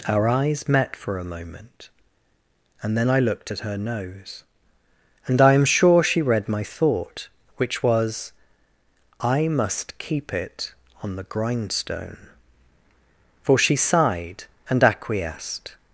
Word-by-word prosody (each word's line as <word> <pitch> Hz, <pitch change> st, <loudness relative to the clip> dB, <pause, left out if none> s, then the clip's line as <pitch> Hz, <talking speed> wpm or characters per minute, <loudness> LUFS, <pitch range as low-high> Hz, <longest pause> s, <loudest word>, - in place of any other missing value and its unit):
Our 105 Hz, 0 st, +2 dB
eyes 145 Hz, +5 st, 0 dB
met 135 Hz, -2 st, +2 dB
for 100 Hz, -2 st, -6 dB
a -, -, -8 dB
moment, 85 Hz, +5 st, -13 dB, 0.9 s
and 110 Hz, +1 st, -2 dB
then 115 Hz, +1 st, +1 dB
I 130 Hz, +1 st, +4 dB
looked 115 Hz, -3 st, -2 dB
at 105 Hz, -, -5 dB
her 105 Hz, -3 st, -6 dB
nose, 100 Hz, -3 st, -8 dB, 0.8 s
and 130 Hz, +1 st, +2 dB
I 135 Hz, 0 st, +9 dB
am 140 Hz, 0 st, +5 dB
sure 175 Hz, +4 st, +6 dB
she 165 Hz, 0 st, +2 dB
read 115 Hz, -8 st, +1 dB
my 105 Hz, -1 st, -3 dB
thought, -, -, -2 dB, 0.3 s
which -, -, -3 dB
was 115 Hz, -2 st, 0 dB, 0.9 s
"I 130 Hz, +6 st, +1 dB
must 120 Hz, -11 st, -2 dB
keep 150 Hz, -2 st, -6 dB
it -, -, -6 dB, 0.3 s
on 100 Hz, -3 st, -7 dB
the 95 Hz, -, -8 dB
grindstone," 110 Hz, +1 st, -5 dB, 1.1 s
for 135 Hz, -, +4 dB
she 145 Hz, +4 st, +4 dB
sighed 100 Hz, -, +1 dB, 0.2 s
and -, -, +1 dB
acquiesced. -, -, 0 dB
115 Hz, 130 wpm, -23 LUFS, 105-135 Hz, 1.1 s, I